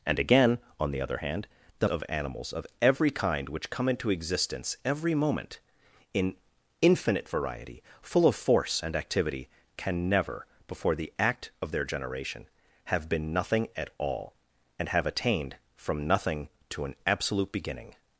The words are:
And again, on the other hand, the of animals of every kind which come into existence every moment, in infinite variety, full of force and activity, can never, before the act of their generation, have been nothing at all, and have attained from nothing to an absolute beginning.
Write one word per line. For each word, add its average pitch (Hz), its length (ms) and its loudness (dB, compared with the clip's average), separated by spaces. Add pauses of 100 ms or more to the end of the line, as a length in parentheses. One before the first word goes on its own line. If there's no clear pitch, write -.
And 76 140 0
again, 120 400 4 (200)
on 73 120 0
the 67 100 -2
other 62 160 -2
hand, 80 300 -4 (320)
the 110 100 2
of 82 200 -2
animals 69 440 -4
of 82 140 -6 (140)
every 135 300 6
kind 76 380 -2
which 73 220 -6
come 127 180 -2
into 120 220 0
existence 82 760 -2
every 156 300 0
moment, 143 460 0 (540)
in 92 200 2 (480)
infinite 160 460 4
variety, 64 540 -4 (200)
full 175 240 4
of 127 100 6
force - 460 2
and 80 140 -4
activity, 76 520 -2 (280)
can 90 320 -2
never, 92 380 0 (220)
before 92 260 0
the 78 240 -4
act 113 320 0 (100)
of 80 120 -4
their 76 120 0
generation, 65 640 -6 (380)
have 82 220 -2
been 78 240 0
nothing 110 440 2
at 76 220 -6
all, 60 360 -4 (440)
and 82 120 -4
have 82 160 2
attained 78 500 -2 (180)
from 76 320 -4
nothing 78 420 0 (220)
to - 140 -6
an 69 100 -6 (120)
absolute 98 460 0
beginning. 67 420 -8 (260)